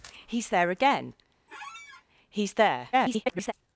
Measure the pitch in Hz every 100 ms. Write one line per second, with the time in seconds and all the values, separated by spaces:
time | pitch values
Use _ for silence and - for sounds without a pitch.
0 | - - - 233 - 190 175 185 269 196
1 | 127 - _ _ _ - - - - -
2 | _ _ _ 208 202 - 208 127 123 262
3 | 254 220 254 180 220 - _